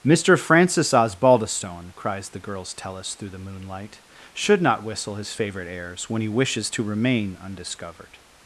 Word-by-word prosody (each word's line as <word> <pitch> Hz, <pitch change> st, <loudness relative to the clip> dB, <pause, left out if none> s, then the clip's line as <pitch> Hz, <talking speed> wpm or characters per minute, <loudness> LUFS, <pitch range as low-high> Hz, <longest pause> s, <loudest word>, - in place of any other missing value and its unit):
"Mister 165 Hz, +6 st, +6 dB
Francis 170 Hz, -1 st, +4 dB
Osbaldistone," 105 Hz, -5 st, +2 dB
cries 100 Hz, -1 st, -7 dB
the 100 Hz, -, -13 dB
girl's 95 Hz, -1 st, -10 dB
tellus 95 Hz, 0 st, -9 dB
through 105 Hz, -, -12 dB
the 95 Hz, 0 st, -15 dB
moonlight, 95 Hz, +1 st, -14 dB, 0.3 s
"should 210 Hz, 0 st, +3 dB
not 110 Hz, -, +2 dB
whistle 110 Hz, -1 st, -7 dB
his 105 Hz, 0 st, -9 dB
favourite 100 Hz, -5 st, -6 dB
airs 90 Hz, 0 st, -10 dB
when 110 Hz, -1 st, -3 dB
he 110 Hz, -, -4 dB
wishes 115 Hz, -2 st, -1 dB
to -, -, -2 dB
remain 105 Hz, -3 st, -1 dB
undiscovered." 90 Hz, -2 st, -12 dB
105 Hz, 155 wpm, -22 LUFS, 95-120 Hz, 0.3 s, Mister